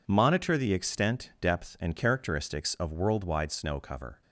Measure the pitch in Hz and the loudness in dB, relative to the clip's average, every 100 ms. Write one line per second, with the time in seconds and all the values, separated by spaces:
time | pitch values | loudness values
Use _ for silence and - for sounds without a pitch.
0 | - 101 123 170 - 156 123 92 - - | 4 6 6 4 2 0 2 0 0 0
1 | 104 123 - _ 87 85 - - 87 78 | 0 0 -6 _ 0 0 -4 -4 -4 0
2 | 117 131 - 78 - 73 - - 82 80 | 0 0 0 -4 -2 -6 -6 -4 -6 -2
3 | 98 110 90 78 76 - 78 71 - 67 | 0 0 0 -2 -2 -4 -4 -6 -6 -10
4 | 62 - _ | -10 -16 _